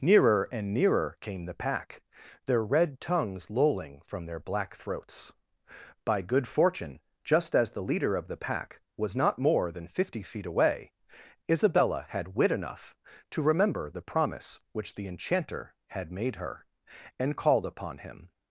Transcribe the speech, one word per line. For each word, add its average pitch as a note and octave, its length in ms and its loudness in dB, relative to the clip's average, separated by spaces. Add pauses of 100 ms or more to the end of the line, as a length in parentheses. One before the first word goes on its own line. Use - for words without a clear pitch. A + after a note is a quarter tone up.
Nearer B2+ 480 6
and G2+ 220 -2
nearer A2 460 2
came F#2 260 -8
the F2 80 -8
pack, - 480 -6 (460)
their A#2 180 2
red C#3+ 340 2
tongues A2+ 520 -2
lolling G2 520 0
from F2 220 -8
their E2 140 -6
black G2 340 -4
throats. - 580 -8 (760)
By G#2 180 0
good A#2+ 240 0
fortune, D3+ 540 0 (220)
just E3+ 300 2
as A#2+ 160 4
the G2+ 140 -6
leader B2+ 320 0
of E2+ 120 -4
the F2 100 -6
pack - 440 -6 (160)
was G#2 180 -2
not C#3 220 2
more B2+ 340 2
than E2+ 160 -10
fifty A#2 360 -4
feet F#2+ 240 -8
away, F#2+ 460 0 (540)
Isabella D3 600 2
had F#2+ 240 -6
wit D3+ 180 2
enough F#2+ 460 -6 (320)
to D#3 140 -4
remember D3 480 0
the F2 100 -8
promise - 600 -2 (100)
which - 240 -6
the G2+ 120 -8
Enchanter F2+ 680 -4 (160)
had F2+ 200 -6
made G#2 260 -4
her, D2 280 -8 (540)
and C#3+ 180 0
called A#2+ 300 4
upon E2 320 -8
him. C2+ 320 -14 (200)